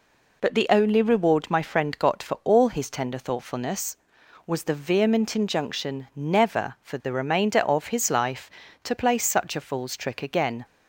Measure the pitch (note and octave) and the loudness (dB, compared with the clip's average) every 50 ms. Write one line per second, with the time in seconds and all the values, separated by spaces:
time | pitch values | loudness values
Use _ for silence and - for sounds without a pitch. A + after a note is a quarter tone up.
0 | _ _ _ _ _ _ _ _ - E3+ - A3 - - G#3 G#3 G#3+ G#3+ G#3+ A3 | _ _ _ _ _ _ _ _ -2 0 2 2 2 4 4 4 4 4 4 2
1 | A3 A3 A#3+ G#3 E3+ E3 D#3+ D#3 - - E3+ D#3+ D#3 - - E3+ D3+ D3 C#3+ _ | 4 4 2 4 4 4 4 2 2 0 -2 -2 -2 0 -2 0 0 0 -2 _
2 | - C#3 - - - - - - _ - G#3 A#3 B3+ A#3 - D3 C3+ - - - | 0 0 0 0 -6 -8 -8 -4 _ 4 6 6 6 4 0 -4 -6 -6 -6 -6
3 | C3+ B2 B2+ B2+ _ - B2+ B2 B2 - - B2 B2 C#3 G3 - - - - _ | -4 -4 -6 -8 _ -4 -6 -6 -4 -8 -8 -6 -4 -4 -6 -6 -8 -8 -10 _
4 | _ _ _ _ _ _ - - _ - E3 D#3+ - - D3+ C#3+ C#3+ D3+ F3 G3 | _ _ _ _ _ _ -20 -20 _ -4 -4 -2 -2 -4 -4 -4 0 0 2 4
5 | G#3+ A3 A3+ A3+ A3 G#3+ - A3 G#3 G3 - E3+ D3 - - - - C#3+ C3+ C3+ | 4 4 4 2 0 0 0 -2 -2 0 0 -2 -2 -2 -6 -6 -6 -6 -8 -8
6 | C3 - _ C#3+ C#3+ D#3 E3+ G#3 A#3 A3 - A2+ A2 C3 - _ _ - - C3 | -12 -12 _ -8 -4 0 4 2 2 2 0 -4 -4 -4 -10 _ _ -10 -10 -6
7 | - C3+ B2+ C3 C3 C#3+ D#3 F3+ G#3 G#3+ - A#3 - - C#3+ D3+ - - - A#3+ | -4 -4 -2 -2 -2 0 0 2 2 2 2 2 2 2 0 0 0 -2 -4 -2
8 | - - C#3+ A#2+ A#2+ B2+ C3 - - - - - - - - _ _ - A#3+ - | -2 0 0 0 0 0 -4 -8 -14 -20 -20 -20 -20 -20 -20 _ _ -8 -6 0
9 | B3 B3 A#3+ A3+ - - - G#3 - E3+ - D#3 - - C#3 B2+ B2+ C3 - - | 2 0 2 2 -2 0 0 0 -2 -2 -8 -8 -6 -6 -6 -6 -6 -8 -10 -6
10 | - C#3 A#2+ - C#3+ C#3 - F3+ D3+ B2 A#2 A#2 A#2+ _ _ _ _ | -6 -6 -6 -6 -10 -2 -2 0 0 0 -4 -6 -12 _ _ _ _